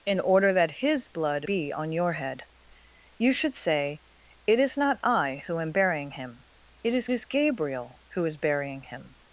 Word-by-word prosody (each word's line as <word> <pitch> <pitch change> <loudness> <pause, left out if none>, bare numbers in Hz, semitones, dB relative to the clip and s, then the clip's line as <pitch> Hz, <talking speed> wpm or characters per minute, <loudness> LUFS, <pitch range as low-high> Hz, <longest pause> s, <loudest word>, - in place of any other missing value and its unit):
In 200 -2 0
order 190 +1 +5
that 170 -4 +3
his 275 - 0
blood 150 -3 -3
be 180 -8 -2
on 155 +1 -5
your 175 +1 0
head, 135 -4 -6 0.7
you 250 +4 +4
should 285 0 +3
say: 150 -2 +1 0.4
"It 220 +3 +5
is 275 0 +2
not 280 -3 +2
I 145 - +1
who 165 -2 -3
am 160 -1 -4
burying 160 -6 +1
him, 130 -2 -13 0.4
It 230 +1 0
is 250 -1 +2
is 250 -3 0
Gabriel 155 - -2
who 180 - -1
is 155 -1 -3
burying 140 -2 -2
him." 130 - -16
170 Hz, 180 wpm, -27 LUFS, 145-235 Hz, 0.7 s, order